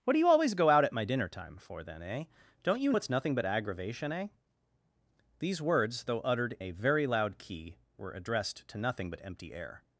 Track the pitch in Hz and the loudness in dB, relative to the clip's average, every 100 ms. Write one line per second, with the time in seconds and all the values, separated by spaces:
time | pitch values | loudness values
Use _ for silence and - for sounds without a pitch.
0 | - 311 349 311 311 185 160 147 143 120 | 2 4 6 6 6 4 6 8 6 2
1 | 104 131 92 98 80 76 - 85 80 80 | 0 0 -2 -6 -14 -16 -12 -10 -10 -10
2 | 87 123 160 _ - _ - 226 277 214 | -8 -8 -10 _ -20 _ -2 0 2 2
3 | - 131 156 127 95 107 104 90 92 120 | 2 0 2 0 0 0 -2 -4 -6 -6
4 | 147 165 202 _ _ _ _ _ _ _ | -6 -6 -8 _ _ _ _ _ _ _
5 | _ _ _ _ 170 180 156 156 110 120 | _ _ _ _ -4 -2 2 2 2 -2
6 | - 117 127 120 120 117 92 85 120 151 | -4 -2 0 0 -2 -4 -8 0 2 2
7 | 139 113 107 98 - 87 82 - _ - | 2 2 0 -4 -12 -12 -12 -16 _ -14
8 | 98 98 90 113 98 - - 104 120 123 | -12 -10 -4 -2 -2 -10 -12 -4 -4 -4
9 | 90 82 95 90 82 76 73 - _ | -8 -8 -12 -12 -12 -10 -12 -14 _